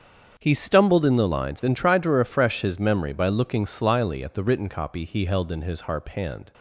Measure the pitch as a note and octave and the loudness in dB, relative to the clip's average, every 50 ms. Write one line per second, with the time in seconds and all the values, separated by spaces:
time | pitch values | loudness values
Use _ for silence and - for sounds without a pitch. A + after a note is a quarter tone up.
0 | _ - - - - - - _ - D3+ D3 - - - - G3 G#3 G3+ F3+ F3 | _ -20 -20 -20 -20 -20 -20 _ 0 2 2 2 2 4 6 6 6 6 4 4
1 | D3+ C#3+ B2+ A#2+ G#2+ F#2 D#2 C#2 C2 C#2 D2 - - C3 B2+ - - F3 F3+ F#3 | 4 4 4 4 2 2 0 -2 -2 -4 -6 -2 -2 -2 0 2 2 2 2 2
2 | E3+ E3+ D3 C3 A#2 - - C#3+ B2+ A2+ - - - G2+ F2 F#2 G#2 G#2+ G#2 G2 | 2 2 2 2 2 0 2 2 2 2 0 -2 -2 -2 -2 0 0 0 0 0
3 | D#2+ C#2+ C#2 D#2 F#2 F#2+ G2+ A2 B2+ - - A2+ G#2 - - - A#2 G#2+ A#2 B2 | -2 -4 -2 -2 0 0 0 0 -2 -2 -2 -4 -2 -4 -4 -2 0 0 2 2
4 | A#2 F#2 D2 C2 C2 - _ - F#2+ A2 B2+ D#2 G#2 F#2+ - - D#2 D2 - F2 | 0 -2 -4 -6 -8 -8 _ -4 0 0 0 0 -2 -8 -6 -8 -8 -8 -6 -8
5 | D#2+ - - G#2+ F#2 F2 G2 F#2+ F2+ E2 F2 D#2+ D#2+ F#2 E2+ - - - E2 D2+ | -10 -6 -4 -4 -2 0 0 -2 -2 -4 -6 -6 -6 -6 -6 -6 -6 -6 -6 -6
6 | - - - G2+ F#2+ D#2 B1 G1+ G#1 - _ - | -8 -8 -8 -8 -6 -6 -8 -10 -14 -20 _ -20